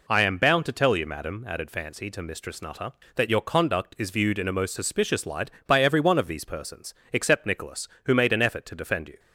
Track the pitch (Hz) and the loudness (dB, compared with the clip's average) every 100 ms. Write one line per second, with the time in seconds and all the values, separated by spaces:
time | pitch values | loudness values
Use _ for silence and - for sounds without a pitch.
0 | - 107 101 92 135 170 147 - 139 92 | 2 2 4 4 4 4 0 2 2 2
1 | 76 73 76 104 120 82 78 - 78 - | -2 -6 -6 -8 -8 -8 -6 -8 -10 -10
2 | 101 101 82 80 - - 80 71 104 _ | -10 -8 -10 -10 -12 -10 -12 -10 -12 _
3 | - - 110 110 - 160 165 92 - - | -8 -4 2 2 2 2 2 0 -4 -8
4 | 101 107 104 101 92 95 95 - 95 - | -4 0 0 0 -2 -2 -2 -4 -4 -2
5 | 208 123 - 76 107 - - 135 139 156 | -2 -2 -4 -6 -8 -10 0 4 4 4
6 | 160 170 85 76 - 80 73 - - _ | 4 2 0 -8 -8 -10 -10 -14 -18 _
7 | _ 123 - 151 107 92 71 - - _ | _ -4 2 2 2 -4 -6 -12 -14 _
8 | - 127 123 107 117 - - 82 85 92 | 2 4 4 4 2 0 -12 -14 -6 -6
9 | 73 - _ | -6 -18 _